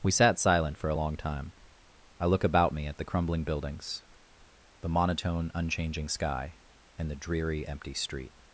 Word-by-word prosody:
We 95 - +4
sat 120 +5 +7
silent 85 -5 +4
for 80 - -2
a 75 - +1
long 75 0 -1
time. 75 -2 -6 0.7
I - - +1
look 95 +1 +4
about 85 -2 +5
me 75 -1 -4
at 75 - -8
the - - -4
crumbling 85 -2 -1
buildings, 75 -1 -4 0.8
the - - -7
monotone, 85 -1 +1
unchanging 80 -2 -2
sky, 70 0 -2 0.4
and 80 -2 -4
the 75 - -6
dreary, 80 0 -3
empty 70 -1 -9
street. 65 -2 -4
80 Hz, 170 wpm, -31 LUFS, 75-85 Hz, 0.8 s, sat